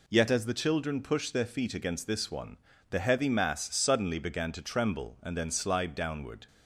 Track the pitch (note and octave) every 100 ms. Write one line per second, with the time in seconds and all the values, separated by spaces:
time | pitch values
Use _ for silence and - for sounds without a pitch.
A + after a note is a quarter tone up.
0 | _ A2 A2+ B2 A2+ A#2+ D#3 D#3+ C#3+ C#3
1 | - D3+ - B2+ A2+ - A#2+ F#2 F2+ E2+
2 | - G#2+ - D2 A1 - _ - _ F#2+
3 | G2 B2+ C#3 A2+ E2+ D2+ - - - C3+
4 | F#2+ E2 E2+ E2+ E2 E2 - A#2+ A2+ D2+
5 | A#1 - F2+ E2+ E2 - G2 F#2 F2+ D2
6 | E2 D2+ C2 A1 - -